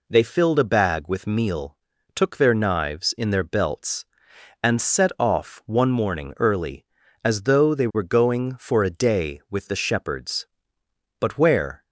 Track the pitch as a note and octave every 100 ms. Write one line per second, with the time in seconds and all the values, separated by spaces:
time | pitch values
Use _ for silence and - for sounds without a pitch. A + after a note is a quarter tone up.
0 | _ A2+ A2+ - E3+ D3+ A2 A2+ F#2+ D#2+
1 | D#2 F#2 - G#2+ A2 D#2+ C#2 _ _ _
2 | _ - F#3+ - C3+ A2 G#2+ E2+ D2 D2+
3 | - - A2 G2 D#2+ G#2+ E2+ - - -
4 | - _ _ - - _ A#2+ A#2+ - -
5 | F#3+ - A#2 E2+ - - - A2 C3 B2
6 | G#2 E2 C#2 - A2+ G2 D#2 C2+ _ _
7 | _ _ A#2 G#2 G#2+ C#3 D3+ D3 A#2+ G#2+
8 | F2+ A#2 A#2+ B2 B2+ B2+ - A#2 F#2+ F2+
9 | B2 G#2 D#2 C#2 _ G2+ - G2 - G#2
10 | - C2+ C2 - - _ _ _ _ _
11 | _ _ A2+ - D#3+ A#2 C#2 C2+ _